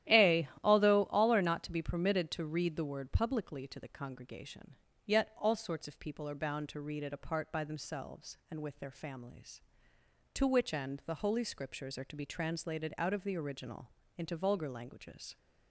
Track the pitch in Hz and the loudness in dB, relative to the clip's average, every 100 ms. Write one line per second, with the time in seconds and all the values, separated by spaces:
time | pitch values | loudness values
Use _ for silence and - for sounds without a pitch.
0 | - 220 190 165 147 - 202 208 208 202 | 8 8 10 6 2 0 6 8 8 6
1 | - 202 226 226 175 170 - 165 160 170 | 6 4 6 6 4 0 -2 -4 -2 0
2 | 185 190 160 - 156 165 175 156 147 139 | 2 2 0 -4 -2 0 0 -2 -4 -4
3 | 131 - 226 247 - 139 135 - - - | -2 0 2 -2 -4 -8 -8 -12 -14 -8
4 | 135 127 127 - - - - - _ _ | -8 -8 -12 -12 -12 -16 -18 -20 _ _
5 | - 208 - - 214 226 - 165 - - | 2 2 2 0 0 0 -4 -6 -8 -10
6 | 151 143 147 147 151 147 147 151 147 147 | -10 -6 -6 -4 -4 -2 -6 -6 -6 -4
7 | 147 143 - 160 147 160 151 156 - 143 | -6 -8 -4 -4 -2 -4 -4 -8 -6 -8
8 | - - - - _ 156 151 - 139 - | -8 -12 -16 -18 _ -8 -8 -8 -12 -10
9 | 147 131 120 - 113 - _ _ _ _ | -10 -10 -12 -16 -18 -20 _ _ _ _
10 | _ _ _ - 269 254 - 147 135 139 | _ _ _ 0 4 4 2 -4 -4 -6
11 | - 160 208 226 226 - 135 - 135 135 | -6 -2 0 0 -2 -6 -10 -8 -8 -8
12 | 135 147 143 - 160 165 - 160 156 - | -10 -8 -8 -4 -2 -2 -4 -4 -4 -2
13 | 175 196 196 180 143 131 123 107 123 _ | -2 -2 -2 -2 -4 -6 -8 -10 -12 _
14 | _ - 165 165 190 196 151 123 120 - | _ -10 -6 0 2 2 -2 -6 -10 -14
15 | - - - - _ _ _ | -16 -14 -16 -16 _ _ _